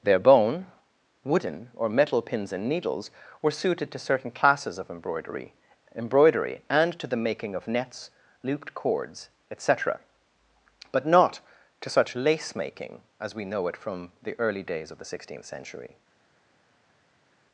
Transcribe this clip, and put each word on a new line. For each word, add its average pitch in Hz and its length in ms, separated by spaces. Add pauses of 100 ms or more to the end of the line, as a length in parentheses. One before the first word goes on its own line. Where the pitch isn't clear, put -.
Their 95 160
bone, 127 460 (580)
wooden, 123 520
or 113 120
metal 120 360
pins 101 280
and 95 160
needles 107 440 (320)
were 151 80
suited 170 400
to 135 80
certain 127 320
classes 139 460
of 90 120
embroidery 80 640 (400)
embroidery 117 760
and 165 280
to - 80
the 123 120
making 110 360
of 90 140
nets, 120 440 (320)
looped 143 300
cords, 71 540 (240)
et 107 100
cetera, - 380 (920)
but 131 120
not 165 360 (400)
to - 80
such - 280
lace 151 400
making - 460 (180)
as 104 140
we 107 100
know 95 240
it 85 80
from 90 360 (100)
the 110 160
early 104 240
days 80 300
of 80 80
the 82 60
sixteenth 76 400
century. - 540 (1500)